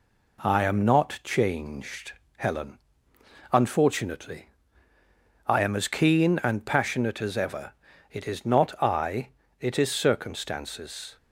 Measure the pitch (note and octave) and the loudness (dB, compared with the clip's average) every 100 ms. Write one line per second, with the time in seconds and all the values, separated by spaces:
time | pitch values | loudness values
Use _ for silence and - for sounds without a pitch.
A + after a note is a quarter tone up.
0 | _ _ _ _ G2+ G2+ G2 G2+ G#2 C#3 | _ _ _ _ 0 2 2 2 4 4
1 | - - - - G#2 D#2+ D2+ D2 - - | 2 -10 -4 0 2 0 -8 -10 -12 -14
2 | - - _ _ G#2 D#2 C#2+ - _ _ | -16 -20 _ _ -4 -4 -8 -16 _ _
3 | _ _ _ - - B2 A#2+ - D3+ - | _ _ _ -20 0 2 4 4 2 2
4 | F#2+ D#2+ - D#2+ - _ _ _ _ _ | -6 -8 -10 -14 -16 _ _ _ _ _
5 | _ _ _ _ - A#2 G2+ G2+ - - | _ _ _ _ 0 2 2 0 -4 2
6 | D#3+ D#3+ E3 F3 B2 A2 - C#3+ A#2+ C3 | 4 6 4 2 0 -2 0 0 0 -2
7 | A#2 - G#2+ G2+ F2+ D2 C#2+ _ _ - | -2 -2 -4 -2 -4 -6 -12 _ _ -20
8 | _ G#2 G#2 G2 A#2 B2 D#3+ - B2+ E2+ | _ -10 -8 -6 2 4 4 0 0 0
9 | E2 G#2 C3+ _ _ _ B2 A#2+ C#3 - | -2 -6 -10 _ _ _ -4 0 -2 2
10 | D3+ A2+ G#2 E2 - D2 C#2+ - D#2 - | 2 2 -4 -10 -8 -8 -8 -14 -14 -14
11 | - - _ | -16 -20 _